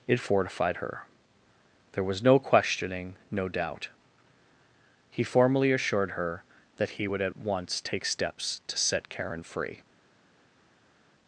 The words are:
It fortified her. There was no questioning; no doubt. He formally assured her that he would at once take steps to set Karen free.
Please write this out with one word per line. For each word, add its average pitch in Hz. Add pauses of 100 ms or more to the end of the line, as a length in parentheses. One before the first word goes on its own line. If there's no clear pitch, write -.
It 120
fortified 92
her. - (920)
There 98
was 95
no 131
questioning; 92 (120)
no 98
doubt. 85 (1200)
He -
formally 135
assured 101
her 87 (340)
that 104
he 104
would 98
at 95
once 95
take -
steps -
to -
set -
Karen 85
free. - (1500)